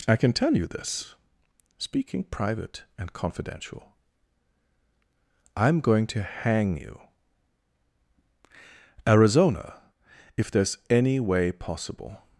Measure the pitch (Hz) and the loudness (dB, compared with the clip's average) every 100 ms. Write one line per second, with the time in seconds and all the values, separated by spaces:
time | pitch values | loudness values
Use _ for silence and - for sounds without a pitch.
0 | - 113 131 120 302 277 85 - - - | 2 2 2 2 0 0 -2 -8 -10 -12
1 | - - _ _ _ _ _ _ - - | -12 -20 _ _ _ _ _ _ -6 -6
2 | - - - - 101 110 - - - - | -6 -8 -8 -6 -4 -4 -8 -16 -20 -14
3 | 90 - 87 - - - - - - _ | -14 -8 -6 -6 -10 -12 -16 -18 -20 _
4 | _ _ _ _ _ _ _ _ _ _ | _ _ _ _ _ _ _ _ _ _
5 | _ _ _ _ _ - 117 165 123 110 | _ _ _ _ _ 0 2 4 4 2
6 | 110 117 101 - 117 110 101 80 - - | 2 -4 -8 -4 0 2 0 -2 -8 -18
7 | _ _ _ _ _ _ _ _ _ _ | _ _ _ _ _ _ _ _ _ _
8 | _ _ _ _ _ - - - _ - | _ _ _ _ _ -20 -20 -20 _ -6
9 | - 107 110 127 185 87 - - _ _ | 4 6 8 6 4 0 -10 -20 _ _
10 | _ - - - 107 107 98 - _ 120 | _ -20 -10 -6 0 0 0 -4 _ 2
11 | 131 135 107 92 90 - - 80 - - | 4 0 0 2 0 -2 -10 -10 -10 -12
12 | - 101 _ | -14 -18 _